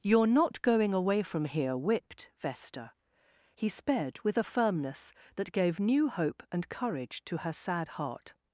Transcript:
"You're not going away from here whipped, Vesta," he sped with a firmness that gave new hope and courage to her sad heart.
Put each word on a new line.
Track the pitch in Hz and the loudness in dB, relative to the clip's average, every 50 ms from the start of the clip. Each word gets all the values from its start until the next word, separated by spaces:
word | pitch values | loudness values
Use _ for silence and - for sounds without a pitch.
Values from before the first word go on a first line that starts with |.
| - | 4
"You're | 202 220 226 226 | 4 6 6 6
not | 220 233 285 339 - - - | 6 6 6 4 4 0 -2
going | - 240 233 220 214 202 190 | 2 2 4 4 4 2 2
away | 185 180 196 196 208 | 2 2 2 2 2
from | 202 - - 160 151 | 0 -2 -2 -2 -2
here | 139 143 160 135 131 131 | 0 0 0 0 0 -2
whipped, | 127 135 190 226 - _ _ - - - - _ _ | -2 0 0 0 0 _ _ -16 -16 -16 -16 _ _
Vesta," | - 147 131 - - - - 135 117 - _ _ _ _ _ _ _ _ _ _ _ _ _ | -6 -6 -6 -6 -12 -12 -12 -12 -14 -14 _ _ _ _ _ _ _ _ _ _ _ _ _
he | - 220 214 | -4 -4 -4
sped | - - _ - 277 226 151 131 - - | -4 -2 _ 0 0 0 0 -4 -6 -2
with | - 208 202 | -2 0 0
a | - - | 0 -2
firmness | - - 247 233 214 190 160 139 135 143 - - - - - - - _ | 0 0 2 2 2 2 0 -2 -4 -6 -8 -12 -14 -16 -20 -20 -14 _
that | - 202 - | -6 -6 -2
gave | - 190 180 175 165 196 | 0 2 2 2 2 2
new | 202 220 262 285 311 277 | 2 2 4 4 2 2
hope | - - 160 147 - - - _ | 0 0 0 0 -2 -4 -12 _
and | - 175 175 _ | -4 -4 -4 _
courage | - - 254 240 185 135 127 - - - _ | -6 -4 -4 -2 -2 -4 -6 -8 -10 -14 _
to | - 175 | -6 -6
her | 165 - 165 156 | -4 -4 -6 -6
sad | - - - 175 170 165 | -6 -4 -2 -2 -2 -4
heart. | - - - 151 131 120 - _ - - _ _ _ | -6 -6 -6 -6 -6 -6 -8 _ -20 -20 _ _ _